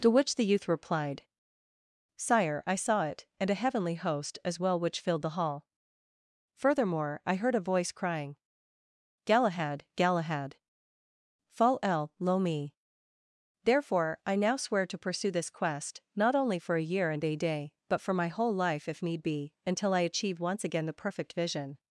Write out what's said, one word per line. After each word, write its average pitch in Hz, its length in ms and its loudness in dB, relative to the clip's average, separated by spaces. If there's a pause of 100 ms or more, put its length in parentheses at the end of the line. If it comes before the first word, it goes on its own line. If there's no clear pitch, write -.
To 226 80 6
which 254 240 4
the 233 120 2
youth 202 220 2
replied: 151 600 -2 (880)
"Sire, 170 480 0
I 190 100 0
saw 202 300 0
it, - 220 -8 (120)
and 190 120 0
a - 40 2
heavenly 190 400 0
host 160 480 -4
as 170 160 -4
well 180 200 0
which 170 200 -2
filled 165 220 -2
the 156 160 -4
hall. 156 300 -2 (880)
Furthermore 170 680 0
I 185 120 0
heard 233 180 0
a 240 60 2
voice 185 320 0
crying: 151 440 -6 (920)
'Galahad, 175 600 2 (100)
Galahad, 165 600 0 (920)
fall 247 340 4
el 160 340 0
lo 185 220 2
me!' 156 340 0 (920)
Therefore 208 600 2
I 196 100 0
now 208 220 2
swear 196 300 0
to 185 100 -10
pursue 185 320 -4
this 175 220 -2
Quest, - 500 -6 (140)
not 214 180 2
only 262 240 2
for 170 180 -2
a 160 60 2
year 170 300 0
and 151 120 -2
a 156 120 0
day, 151 380 -4 (140)
but 185 140 0
for 196 140 -2
my 175 120 0
whole 220 260 -2
life 180 340 -2
if 156 160 -8
need 165 180 -4
be, 147 320 -4 (140)
until 190 260 0
I 180 80 2
achieve 175 380 -2
once 175 240 -4
again 160 240 -2
the 160 60 -4
perfect - 400 -8
vision." 147 440 -4 (240)